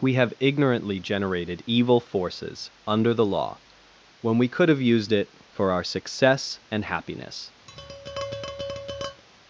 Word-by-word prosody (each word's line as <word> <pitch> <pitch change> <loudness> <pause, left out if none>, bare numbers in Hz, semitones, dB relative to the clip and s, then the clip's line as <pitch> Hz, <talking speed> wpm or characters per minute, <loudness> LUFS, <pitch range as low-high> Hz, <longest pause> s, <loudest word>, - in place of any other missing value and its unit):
We 130 0 +3
have 125 -3 +3
ignorantly 130 -8 +2
generated 90 -2 -3
evil 120 +1 +5
forces - - -6 0.2
under 110 +2 +3
the 115 -2 +4
law 95 - -2 0.6
when 115 0 +2
we 125 +1 +5
could 175 +7 +3
have 145 -3 +5
used 115 -3 +3
it 100 -2 +2 0.2
for 95 -2 0
our 90 -1 0
success 130 +9 +1
and 105 -1 -2
happiness. - - -7
115 Hz, 125 wpm, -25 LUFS, 100-125 Hz, 0.6 s, evil